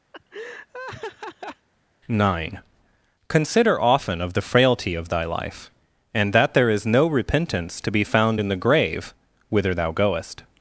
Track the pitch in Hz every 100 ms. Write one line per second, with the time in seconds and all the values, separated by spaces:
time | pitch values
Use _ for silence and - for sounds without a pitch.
0 | _ - _ 403 480 480 - 508 508 -
1 | 427 - 427 - - - _ _ _ _
2 | - 110 101 85 80 - _ _ _ _
3 | _ _ _ 160 151 220 226 160 117 135
4 | - 85 90 90 - 123 131 123 - 82
5 | 85 85 82 82 - - - _ _ _
6 | _ 113 101 110 143 143 120 107 113 120
7 | 165 143 101 147 170 92 85 - - 104
8 | 104 110 110 110 101 95 110 151 104 82
9 | - _ _ _ _ 107 92 87 82 80
10 | 101 85 - - - _